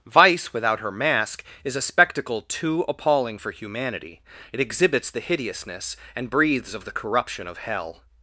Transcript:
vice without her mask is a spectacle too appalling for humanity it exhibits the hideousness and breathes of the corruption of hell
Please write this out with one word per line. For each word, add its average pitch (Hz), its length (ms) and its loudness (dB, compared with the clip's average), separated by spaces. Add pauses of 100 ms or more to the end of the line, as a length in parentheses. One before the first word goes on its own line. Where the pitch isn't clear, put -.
vice 175 460 6
without 110 280 2
her 107 120 -4
mask 113 520 0 (200)
is 127 120 -4
a 135 60 -2
spectacle 131 600 2
too 160 460 -4
appalling 131 500 0
for 104 160 -8
humanity 104 720 -8 (320)
it 120 80 -6
exhibits 127 500 2
the 117 100 -6
hideousness 98 760 -6 (180)
and 123 160 -6
breathes 139 440 2
of 101 100 -10
the 104 60 -10
corruption 110 560 -2
of 87 120 -12
hell 87 440 -8 (200)